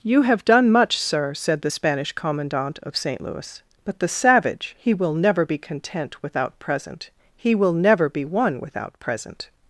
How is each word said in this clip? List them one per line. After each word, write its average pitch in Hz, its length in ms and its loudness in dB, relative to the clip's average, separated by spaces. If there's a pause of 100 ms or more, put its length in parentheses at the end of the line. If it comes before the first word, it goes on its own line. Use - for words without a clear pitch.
"You 254 200 4
have 240 200 2
done 233 280 6
much, 233 260 4
sir," 147 380 -4
said 156 260 -2
the 151 100 -2
Spanish 147 440 -2
commandant 147 720 -4
of - 120 -12
Saint - 240 -6
Louis, - 440 -12 (200)
"but 202 140 -8
the 175 100 -2
savage, - 680 0
he 226 160 0
will 175 220 0
never 175 280 2
be 151 160 -2
content 147 640 -10
without 131 380 -6
present. - 520 -8 (220)
He 233 220 0
will 190 180 2
never 170 360 4
be 143 160 -4
won 180 340 -2
without - 400 -10
present." - 500 -8 (200)